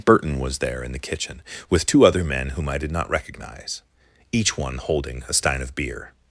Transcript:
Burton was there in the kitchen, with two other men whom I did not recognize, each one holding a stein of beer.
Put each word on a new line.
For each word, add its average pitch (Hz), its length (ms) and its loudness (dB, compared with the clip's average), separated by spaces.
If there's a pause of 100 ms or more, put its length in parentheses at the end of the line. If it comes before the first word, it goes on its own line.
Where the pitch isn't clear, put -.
Burton 80 340 4
was 65 180 -4
there 62 260 -4
in 62 80 -10
the 65 80 -8
kitchen, - 420 -8 (280)
with - 160 2
two 139 200 8
other - 180 6
men 67 260 -4
whom 73 200 -4
I 69 80 -4
did 76 140 -6
not 82 180 -4
recognize, - 720 -8 (500)
each 110 260 2
one 65 200 -4
holding 65 500 -2
a - 60 -4
stein 67 280 0
of 64 140 -10
beer. 60 380 -8 (160)